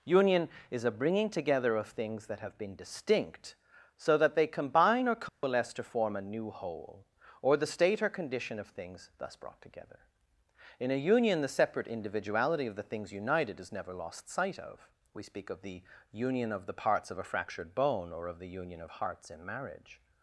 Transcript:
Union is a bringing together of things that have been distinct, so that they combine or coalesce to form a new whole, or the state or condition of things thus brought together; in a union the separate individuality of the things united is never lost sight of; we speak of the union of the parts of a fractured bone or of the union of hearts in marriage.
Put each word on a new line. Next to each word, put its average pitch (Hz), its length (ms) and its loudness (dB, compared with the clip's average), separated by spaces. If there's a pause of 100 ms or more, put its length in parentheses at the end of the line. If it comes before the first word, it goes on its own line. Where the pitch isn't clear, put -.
Union 180 440 6 (220)
is 120 120 -2
a 120 80 4
bringing 175 380 2
together 135 460 2
of 107 120 0
things 110 380 -6
that 104 140 -6
have 101 180 -8
been 98 180 -8
distinct, 92 800 -2 (420)
so 156 200 4
that 151 180 4
they 156 120 4
combine 170 600 4
or 233 80 2
coalesce 127 580 -2
to 120 100 -6
form 110 320 0
a 101 60 -2
new 107 280 -6
whole, 90 560 -10 (380)
or 139 120 8
the 147 120 0
state 196 340 2
or 214 80 0
condition 127 480 -4
of 101 100 -8
things 90 520 -14
thus - 160 -10
brought - 260 -16
together; - 380 -18 (800)
in 127 100 -2
a 135 80 2
union 196 440 4
the 135 140 -2
separate 143 300 2
individuality 110 800 0
of 107 100 -4
the 101 140 -8
things 104 240 -8
united 110 460 -2
is 92 120 -14
never 92 220 -8
lost 85 340 -10
sight 180 300 -4
of; - 320 -16 (240)
we 107 80 -8
speak 98 300 -10
of 92 100 -8
the 92 220 -10 (280)
union 120 400 0
of 95 140 -6
the 95 80 -6
parts 101 380 2
of 90 80 -4
a 92 40 -4
fractured 87 520 -4
bone 120 360 0
or 85 140 -8
of 85 140 -8
the 90 100 -10
union 90 320 -8
of 82 100 -12
hearts - 440 -6
in 80 120 -14
marriage. 110 560 -12 (220)